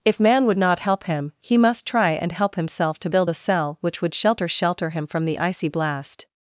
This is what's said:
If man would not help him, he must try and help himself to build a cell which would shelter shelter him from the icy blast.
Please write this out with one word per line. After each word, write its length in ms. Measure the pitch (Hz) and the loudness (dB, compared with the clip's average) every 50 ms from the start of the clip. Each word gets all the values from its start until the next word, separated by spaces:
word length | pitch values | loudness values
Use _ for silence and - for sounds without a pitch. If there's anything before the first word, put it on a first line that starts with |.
| _ | _
If 160 | 214 214 - | 0 2 4
man 280 | 214 214 247 269 269 | 4 4 6 4 4
would 100 | 226 190 | 2 2
not 220 | 190 185 180 175 - | 4 4 2 2 2
help 240 | - 202 190 - - | 0 -2 -2 -2 -2
him, 280 | - 160 147 143 147 _ _ | -4 -4 -4 -4 -8 _ _
he 180 | _ - 240 233 | _ 2 4 4
must 260 | 233 226 240 - - | 4 4 2 0 -6
try 260 | - - 233 208 170 | -2 0 2 2 2
and 200 | 156 - - 170 | 0 0 -2 -4
help 240 | 165 165 202 202 - | -2 -2 -2 -2 0
himself 420 | 185 165 160 - - 170 156 156 - | -4 -4 -4 -2 -2 -2 -2 -2 -4
to 100 | - | -4
build 240 | 175 170 185 185 170 | 0 2 2 2 2
a 60 | 165 | -2
cell 440 | - - - 190 175 151 147 151 _ | -2 0 0 0 0 0 -2 -6 _
which 220 | - 175 - - | -4 -4 -2 -2
would 120 | 175 165 - | -4 -2 -2
shelter 320 | - - 214 233 - 185 | 2 2 2 2 2 -2
shelter 440 | 165 - - 180 170 175 - 175 160 | -4 -2 0 0 0 0 -2 -4 -4
him 160 | 156 165 151 | -4 -6 -6
from 180 | - - 160 160 | -4 -2 -2 -2
the 140 | 160 151 - | -2 -2 -2
icy 320 | 165 180 185 - - 151 | -2 -4 -2 -2 -4 -4
blast. 560 | - 165 156 151 143 139 139 - - - - _ _ _ | -2 -2 -2 -2 -4 -6 -8 -12 -12 -14 -16 _ _ _